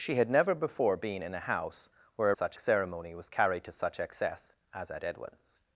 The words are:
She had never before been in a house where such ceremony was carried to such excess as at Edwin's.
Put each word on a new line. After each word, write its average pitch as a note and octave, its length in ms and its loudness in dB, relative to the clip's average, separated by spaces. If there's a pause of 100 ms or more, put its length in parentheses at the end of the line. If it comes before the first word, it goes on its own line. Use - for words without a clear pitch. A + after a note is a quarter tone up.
She D3 140 -2
had A#2+ 160 4
never E3+ 240 6
before C3+ 420 2
been G2 240 -4
in F2+ 140 -6
a F2 40 -4
house E2+ 520 -4 (240)
where G#2 160 4
such - 280 0
ceremony F2+ 560 0
was E2+ 140 -12
carried F#2+ 340 2
to F2 100 -12
such - 280 -4
excess - 560 -6 (180)
as F2+ 160 -10
at D#2 140 -8
Edwin's. - 580 -12 (140)